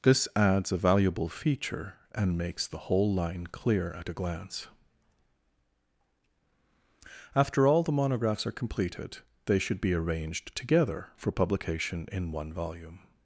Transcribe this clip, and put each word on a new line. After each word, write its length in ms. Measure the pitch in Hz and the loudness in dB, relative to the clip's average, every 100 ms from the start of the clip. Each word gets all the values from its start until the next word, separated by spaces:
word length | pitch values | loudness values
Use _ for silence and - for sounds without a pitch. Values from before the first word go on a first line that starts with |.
This 240 | 127 135 - | 6 4 2
adds 360 | 107 104 98 92 | 2 4 4 0
a 60 | 92 | 2
valuable 520 | 92 101 95 85 82 | 4 6 4 2 -4
feature, 640 | - 156 135 - 120 101 - _ | -2 -2 -2 -4 -8 -10 -16 _
and 260 | - 95 85 | -2 0 0
makes 300 | 87 - - | -2 -6 -8
the 120 | 80 - | -8 0
whole 240 | 92 104 | 2 2
line 340 | 95 85 90 87 | 2 -2 -4 -10
clear 440 | - 123 104 87 | -4 0 0 0
at 180 | 85 90 | -6 -8
a 40 | |
glance. 540 | 85 90 82 90 - - _ _ _ _ _ _ _ _ _ _ _ _ _ _ _ _ _ _ _ _ _ _ _ - - - | -6 -6 -6 -10 -14 -16 _ _ _ _ _ _ _ _ _ _ _ _ _ _ _ _ _ _ _ _ _ _ _ -20 -20 -2
After 320 | 139 139 - 135 | 0 2 4 6
all 160 | 160 | 6
the 80 | 165 | 4
monographs 540 | 143 139 123 113 104 | 0 2 2 0 0
are 60 | - | -4
completed, 680 | - 117 - 90 - - - _ _ | -4 -4 0 -2 -2 -10 -12 _ _
they 140 | - 98 | 0 2
should 200 | - 98 | 2 0
be 140 | 98 | 2
arranged 640 | 87 82 82 80 80 - | 2 0 -2 -4 -8 -10
together 540 | - 123 160 123 80 - | -12 2 2 2 -4 -10
for 160 | _ 107 | _ -4
publication 760 | - 87 95 - 82 - 85 - | 0 0 0 -2 -4 -4 -6 -6
in 200 | 95 85 | -6 -4
one 200 | 78 78 | -6 -6
volume. 560 | 85 82 85 82 90 - _ | -6 -8 -8 -14 -18 -20 _